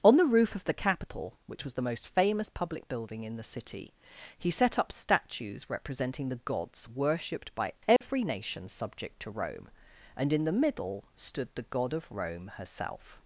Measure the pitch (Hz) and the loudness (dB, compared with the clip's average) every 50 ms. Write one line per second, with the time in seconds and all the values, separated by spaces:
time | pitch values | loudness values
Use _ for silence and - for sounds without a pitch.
0 | - 202 247 320 359 277 226 226 233 - - 196 - - - - - 202 180 - | 10 10 10 10 6 6 6 6 4 4 0 -4 -4 -4 -4 0 0 0 0 0
1 | - - - - - 92 - _ _ - 110 - - 139 - - 123 123 117 - | -6 -10 -8 -8 -8 -10 -10 _ _ -12 -10 -8 -8 -6 -4 -4 -2 -2 -4 -6
2 | - - - 180 190 202 214 208 208 - _ - 180 160 165 147 - _ 127 117 | -8 -2 2 2 4 4 2 0 -4 -6 _ -6 -6 -4 -4 -10 -6 _ -6 -6
3 | 113 107 110 113 113 110 113 113 113 - - 127 - - - 92 - - _ _ | -6 -8 -8 -8 -8 -8 -8 -4 -4 -4 -4 -2 -4 -6 -6 -6 -12 -12 _ _
4 | _ - - - - - - _ - 175 - - 247 240 - - - - - - | _ -20 -20 -20 -20 -20 -18 _ 2 4 6 6 6 6 4 2 0 0 0 0
5 | - - 190 - - - - - 120 101 104 120 - - 117 - _ - 135 - | 4 4 2 2 2 -6 -10 -8 -8 -8 -8 -10 -8 -6 -8 -8 _ -6 -4 -2
6 | 127 127 131 - 135 131 131 123 _ - 123 92 85 - - - - 117 117 131 | -2 -2 -2 -4 -4 -4 -4 -4 _ -4 -2 -2 -4 -4 -6 -8 -8 -6 -4 0
7 | 139 147 160 170 - - 165 - - - - - 107 92 - _ - - 233 247 | 2 2 2 0 -2 -6 -8 -8 -8 -10 -4 -4 -4 -4 -4 _ 4 6 6 6
8 | - - 269 262 233 165 113 95 110 - - 98 90 92 - - 113 104 - - | 4 0 -2 -2 -2 -2 -4 -4 -6 -8 -8 -8 -6 -4 -2 -2 -2 -4 -6 -10
9 | 107 - - _ - 110 104 110 90 78 50 50 50 - - - - - - - | -12 -12 -10 _ -12 -10 -4 -4 -4 -4 -6 -10 -14 -16 -20 -20 -20 -20 -20 -20
10 | - - - - 139 143 151 151 156 160 170 233 302 196 - - 92 92 98 101 | -20 -16 -6 -2 0 2 2 2 2 2 2 2 2 2 0 -2 -6 -6 -6 -8
11 | - _ _ - - - - 139 127 - _ - 120 _ - 127 127 123 151 160 | -10 _ _ -2 -2 -2 0 -2 -6 -6 _ -12 -10 _ -4 -2 -2 -2 -4 -6
12 | - - 113 101 92 82 85 87 90 104 - - 101 - - - - - - - | -6 -8 -8 -6 -6 -6 -6 -8 -10 -12 -12 -8 -6 -4 -2 -2 -4 -6 -8 -12
13 | - - - - _ | -16 -20 -20 -20 _